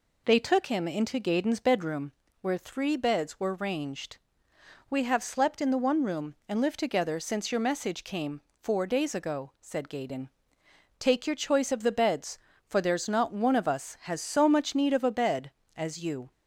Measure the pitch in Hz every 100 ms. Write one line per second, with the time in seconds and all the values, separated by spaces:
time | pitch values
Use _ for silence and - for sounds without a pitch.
0 | _ _ - 226 - 370 - 208 170 165
1 | 220 254 196 170 202 226 254 247 165 151
2 | 143 _ _ _ 190 180 - - 277 302
3 | 240 202 151 - 190 185 202 170 143 139
4 | - - _ _ _ _ - - _ 277
5 | 240 247 - - 285 - 277 262 254 311
6 | 240 160 151 - - 208 285 - 294 190
7 | 165 160 - 214 202 240 226 285 - 170
8 | - 185 147 147 _ _ - 202 185 262
9 | 302 185 170 143 139 _ - 170 139 143
10 | 131 135 131 _ _ _ _ _ _ _
11 | 262 247 - 294 - 277 269 254 226 226
12 | 226 151 - - _ _ _ 208 175 175
13 | - 214 240 202 240 262 165 139 - -
14 | - 165 - 294 302 302 294 277 285 269
15 | 247 240 233 135 135 _ _ - 160 156
16 | 170 139 127 _